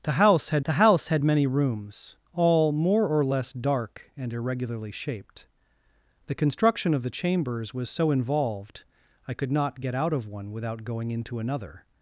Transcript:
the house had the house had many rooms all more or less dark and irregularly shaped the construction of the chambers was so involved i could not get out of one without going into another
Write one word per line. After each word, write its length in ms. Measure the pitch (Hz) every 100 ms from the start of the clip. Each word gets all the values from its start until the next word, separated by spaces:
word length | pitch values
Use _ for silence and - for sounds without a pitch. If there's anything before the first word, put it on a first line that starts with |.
the 100 | -
house 360 | 139 208 170 -
had 160 | 151
the 100 | 139
house 340 | 143 220 180 -
had 160 | 156
many 240 | 147 151 139
rooms 680 | 135 143 107 104 - - - _
all 400 | 175 170 165 156
more 340 | 147 170 214 190
or 180 | 151
less 280 | 135 135 123
dark 580 | 127 135 135 110 - - -
and 160 | 123
irregularly 580 | 117 120 127 120 117 107
shaped 560 | - - 110 - - - _ _ _ _ _ _ _ -
the 80 |
construction 580 | 139 147 - 226 226 180
of 100 | 143
the 80 | 120
chambers 600 | - 175 180 127 117 110
was 160 | 127 123
so 220 | - 160
involved 720 | 135 120 147 127 101 101 - _ _ _ _ -
i 80 |
could 160 | 123 131
not 300 | 147 143 131
get 140 | 127
out 200 | 127 160
of 120 | 147 107
one 260 | 101 101
without 320 | 110 113 113
going 280 | 110 113 117
into 260 | 117 117 117
another 460 | 113 139 90 78 _ _